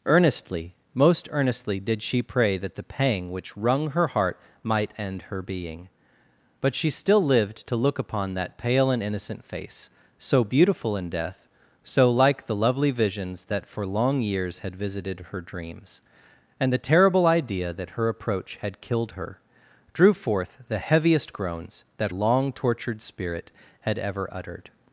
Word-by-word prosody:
Earnestly, 115 - +3 0.2
most 160 +6 +5
earnestly 125 -8 0
did 105 +2 -2
she 125 +2 0
pray 115 -6 +2
that 95 0 -8
the - - -9
pang 110 -11 -1
which 95 0 -8
wrung 130 +8 +1
her 170 +3 +3
heart 130 - 0 0.2
might 110 -2 0
end 95 -3 -6
her 95 -2 -7
being; 90 -2 -9 0.7
but 135 - +2
she 160 - +1
still 200 +7 +4
lived 115 - +1
to 120 - -2
look 140 +5 +1
upon 100 -3 -3
that 90 -1 -5
pale 130 +3 +3
and 125 -4 0
innocent 105 0 -4
face, - - -8 0.3
so 125 -4 +3
beautiful 130 - +3
in 90 -3 -5
death, 80 -1 -6 0.4
so 130 -2 +5
like 130 +3 +4
the 110 - -2
lovely 130 +7 +2
visions 95 -6 -2
that 100 -2 -4
for 105 - -6
long 120 +8 +1
years 95 -4 -2
had 95 -1 -8
visited 95 -3 -6
her 95 - -6
dreams, 85 -1 -10 0.6
and 130 -1 +3
the 125 - +2
terrible 185 +3 +6
idea 100 - +1
that 90 0 -9
her 115 +3 -1
approach 110 -4 -4
had 100 -2 -7
killed 115 -2 -2
her, - - -10 0.5
drew 195 +5 +8
forth 105 - -3
the 110 -2 -1
heaviest 160 - +3
groans 85 -4 -7
that 105 -4 -2
long 120 +8 +1
tortured 120 -3 -2
spirit 85 -6 -6 0.3
had - - -2
ever 100 -1 -4
uttered. - - -11
110 Hz, 165 wpm, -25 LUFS, 95-130 Hz, 0.7 s, drew